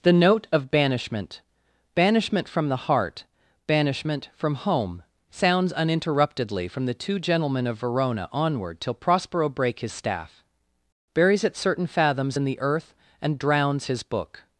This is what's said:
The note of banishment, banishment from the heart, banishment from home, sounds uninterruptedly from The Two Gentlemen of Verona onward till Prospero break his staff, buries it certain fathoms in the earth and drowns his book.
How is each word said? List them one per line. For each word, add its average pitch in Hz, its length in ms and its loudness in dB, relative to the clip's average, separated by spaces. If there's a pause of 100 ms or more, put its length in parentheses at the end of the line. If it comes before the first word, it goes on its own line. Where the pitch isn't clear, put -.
The 175 100 6
note 180 380 6
of 139 200 0
banishment, 127 680 -2 (520)
banishment 202 560 2
from 156 200 -2
the 127 180 -4
heart, 113 380 0 (420)
banishment 147 680 -2
from 151 200 -2
home, 110 480 -2 (260)
sounds 185 440 0
uninterruptedly 147 960 0
from 131 180 -4
The 123 80 -4
Two 202 240 -6
Gentlemen 151 480 0
of 117 100 -4
Verona 120 540 -2
onward 127 500 -4
till 120 140 -6
Prospero 175 520 0
break 127 340 -2
his 113 120 -8
staff, 87 500 -6 (680)
buries 196 320 4
it 208 100 0
certain 185 320 -2
fathoms 139 520 0
in 139 100 0
the 135 140 -2
earth 143 340 -2 (300)
and 147 160 -2
drowns 143 480 2
his 127 180 -4
book. - 400 -6 (160)